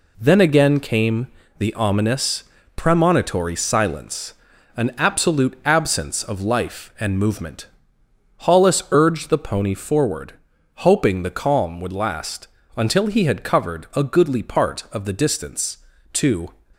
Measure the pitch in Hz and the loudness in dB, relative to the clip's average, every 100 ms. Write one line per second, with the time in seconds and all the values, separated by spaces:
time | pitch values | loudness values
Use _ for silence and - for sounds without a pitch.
0 | _ - 117 196 175 143 143 143 - 113 | _ -2 4 6 6 6 6 2 0 0
1 | 113 113 131 - _ _ 104 107 107 101 | 2 0 -4 -12 _ _ -4 0 0 2
2 | 107 131 - - - _ _ - 165 170 | 0 -2 -4 -6 -12 _ _ -4 0 4
3 | 170 165 - 95 85 85 - 113 104 71 | 4 2 0 -4 -4 -4 -2 0 0 -4
4 | 55 - - - _ _ _ - 120 - | -10 -12 -12 -18 _ _ _ -4 -4 0
5 | 175 196 185 151 131 - 147 160 147 - | -2 0 0 2 -2 -2 0 0 0 -6
6 | 73 - - 98 98 120 80 - - - | -6 -8 -6 -6 -2 -2 -2 -8 -20 -6
7 | 104 95 104 101 80 62 - _ _ _ | -4 0 0 -2 -10 -14 -20 _ _ _
8 | _ _ _ _ - 180 190 - - 143 | _ _ _ _ 2 6 6 2 2 4
9 | 160 160 - 151 - 101 101 98 - 151 | 4 0 -2 -4 -2 -2 -2 -4 -2 0
10 | 127 78 67 - _ _ _ - 180 202 | 0 -4 -12 -20 _ _ _ 0 2 4
11 | 113 92 90 - 139 143 87 87 90 95 | 2 0 -4 -4 -2 0 -2 -6 -8 -4
12 | 110 80 - - - _ _ - 113 185 | -4 -6 -10 -14 -18 _ _ -4 0 0
13 | 214 214 160 92 - 160 90 82 - - | 0 0 0 -2 0 -2 0 -10 -6 -4
14 | 139 175 165 127 - 160 98 71 - 113 | 0 2 2 0 -2 0 0 -4 -10 -8
15 | 98 95 151 - 73 - - - - _ | -6 -2 -2 -2 -8 -8 -8 -10 -20 _
16 | _ - 147 95 85 _ _ | _ -2 0 0 -6 _ _